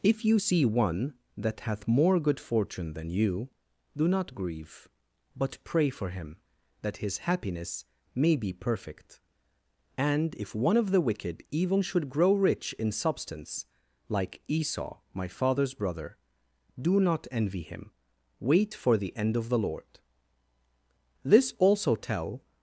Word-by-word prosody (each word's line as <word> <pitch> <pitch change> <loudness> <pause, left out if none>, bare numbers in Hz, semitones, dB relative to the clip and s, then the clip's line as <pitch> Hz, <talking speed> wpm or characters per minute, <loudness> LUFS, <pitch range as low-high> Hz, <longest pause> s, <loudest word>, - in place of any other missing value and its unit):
If 220 +3 +3
you 220 0 +6
see 185 -7 +3
one 115 - +1 0.2
that 110 +1 -3
hath 105 -2 -5
more 165 +10 +5
good 145 -2 +1
fortune 95 -8 -2
than 80 +1 -8
you, 105 +4 0 0.5
do 155 +2 +3
not 185 -7 0
grieve, 85 -6 -8 0.5
but 135 0 -3
pray 155 -4 +2
for 100 -8 -5
him, 80 -4 -9 0.5
that 105 -1 -4
his 100 -2 -3
happiness 90 - -3 0.3
may 155 +5 +4
be 100 -7 -4
perfect, 115 +5 -6 0.8
and 150 +3 +1
if 105 0 -9
one 130 - +3
of 220 -5 +3
the 190 -2 +5
wicked 105 - -3
even 185 +6 +2
should 175 -7 -1
grow 175 +8 +5
rich 195 -1 +1
in 110 -1 0
substance, - - -3 0.4
like 100 -3 -3
Esau, 155 0 -2 0.2
my 95 -1 -4
father's 130 +6 0
brother, 85 - -5 0.6
do 180 +9 +3
not 170 -8 +2
envy 100 -7 -2
him. - - -13 0.5
Wait 195 - +3
for 125 - +3
the 100 -3 -5
end 110 +1 0
of 115 -1 -1
the 120 0 +2
Lord. 110 - -5 1.2
"This 250 +5 +7
also 195 - +5
tell - - -5
125 Hz, 145 wpm, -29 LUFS, 100-170 Hz, 1.2 s, This